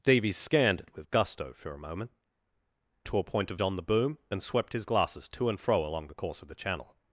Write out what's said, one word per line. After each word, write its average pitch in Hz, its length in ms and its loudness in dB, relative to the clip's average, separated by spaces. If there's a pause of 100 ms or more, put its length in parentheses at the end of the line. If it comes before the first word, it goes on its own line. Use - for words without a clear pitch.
Davies 110 340 4
scanned 117 440 4
it - 140 -18
with - 160 -12
gusto 90 420 0
for - 200 -10
a 71 40 -10
moment, 85 340 -8 (960)
to 107 100 0
a 95 60 2
point 101 280 -2
of 92 100 -6
on 95 140 0
the 90 60 -4
boom, 117 360 2 (140)
and 95 100 -4
swept - 320 -2
his 110 120 -6
glasses - 440 0
to 123 200 -2
and 104 100 -2
fro 95 260 2
along 78 220 -6
the 73 80 -16
course 82 260 -6
of 73 60 -18
the 76 80 -14
channel. - 400 -6 (180)